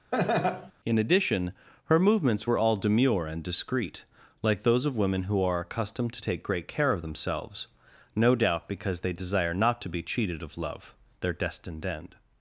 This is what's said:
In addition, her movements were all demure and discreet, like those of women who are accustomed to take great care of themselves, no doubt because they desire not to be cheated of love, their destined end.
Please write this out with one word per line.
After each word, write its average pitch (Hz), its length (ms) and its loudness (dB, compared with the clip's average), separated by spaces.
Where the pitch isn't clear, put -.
In 113 140 2
addition, 107 540 2
her 160 140 4
movements 175 500 4
were 120 100 2
all 110 200 4
demure 104 500 2
and 80 160 -6
discreet, 92 640 -4
like 107 220 2
those 127 240 4
of 135 100 0
women 95 280 2
who 98 180 2
are 90 180 2
accustomed 117 540 -4
to - 80 -12
take 107 240 -4
great 90 240 -4
care 143 240 0
of 90 100 -2
themselves, 80 680 -6
no 120 200 4
doubt 95 340 0
because 92 320 -4
they 92 120 -2
desire 87 420 -2
not 113 260 0
to - 80 -10
be 85 140 -6
cheated 87 400 -4
of 78 160 -10
love, 80 360 -8
their 90 120 -2
destined 85 540 -6
end. 85 300 -8